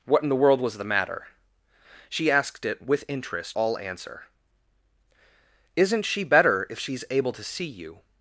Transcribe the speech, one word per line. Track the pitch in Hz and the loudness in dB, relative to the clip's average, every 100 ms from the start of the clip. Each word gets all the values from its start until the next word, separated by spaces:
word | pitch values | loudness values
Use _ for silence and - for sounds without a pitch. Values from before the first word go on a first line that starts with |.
What | - 143 | 2 2
in | 147 | 2
the | |
world | 131 139 135 | 4 6 4
was | 123 104 | 2 -4
the | |
matter? | 101 101 90 90 - _ _ _ _ _ _ - - | -2 0 0 -8 -12 _ _ _ _ _ _ -20 -10
She | - 156 | -2 2
asked | 143 135 - | 2 0 -6
it, | 113 - | -6 -6
with | - 143 - | -2 -2 -2
interest, | 139 123 85 85 | -8 -6 -8 -6
all | 104 113 113 | -2 -2 -2
answer. | 95 90 - - - _ _ _ _ _ _ _ _ _ _ _ _ _ _ | -8 -10 -12 -16 -20 _ _ _ _ _ _ _ _ _ _ _ _ _ _
"Isn't | - 185 220 | 0 2 2
she | 202 202 | -2 -4
better | 160 147 170 95 101 | 6 6 6 2 -4
if | - | -8
she's | - 127 - | -8 -8 -2
able | 135 131 | -2 0
to | 113 | -6
see | 107 - | -12 -8
you?" | 170 101 80 82 _ _ | -8 -10 -14 -16 _ _